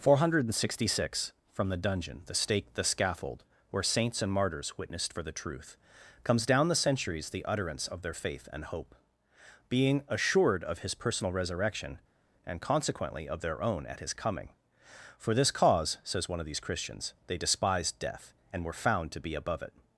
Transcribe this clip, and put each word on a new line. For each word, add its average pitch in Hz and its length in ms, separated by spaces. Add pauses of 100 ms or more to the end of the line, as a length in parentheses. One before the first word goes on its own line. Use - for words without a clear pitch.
(Four 143 160
hundred 156 340
sixty - 440
six) - 360 (200)
From 98 180
the 92 80
dungeon, 90 480
the - 80
stake, - 400
the 92 100
scaffold, 87 600 (260)
where 98 140
saints 117 400
and 98 80
martyrs 92 440
witnessed - 380
for 85 120
the 78 100
truth, - 440 (460)
comes 117 240
down 139 220
the 170 80
centuries 98 540
the - 140
utterance 90 440
of 90 120
their 85 120
faith 85 420
and 78 120
hope. - 300 (760)
Being 135 360
"assured 113 560
of 85 180
His 98 120
personal 104 400
resurrection, 90 680 (440)
and 87 160
consequently 82 680
of 80 140
their 80 200
own 90 240
at 57 140
His - 140
coming, 87 400 (640)
for 113 160
this 127 180
cause," 92 520
says - 260
one 87 100
of 78 60
these 76 160
Christians, - 500 (160)
"they 92 80
despised 90 640
death, - 320 (220)
and 87 100
were 82 80
found 87 400
to 80 80
be 80 140
above 80 280
it." - 120 (240)